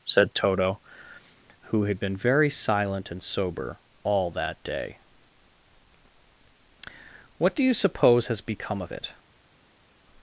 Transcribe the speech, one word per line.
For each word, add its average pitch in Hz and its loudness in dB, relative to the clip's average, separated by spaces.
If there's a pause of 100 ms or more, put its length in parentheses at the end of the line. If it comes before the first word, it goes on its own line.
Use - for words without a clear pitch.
said 104 2
Toto, 95 0 (880)
who 110 2
had 101 -2
been 95 -4
very 143 2
silent 101 -2
and 90 -10
sober 80 -4 (260)
all 98 0
that 82 -6
day. 67 -6 (2500)
"What 175 2
do 269 2
you 254 4
suppose 123 4
has 110 -2
become 104 -6
of 87 -6
it?" - -8 (1080)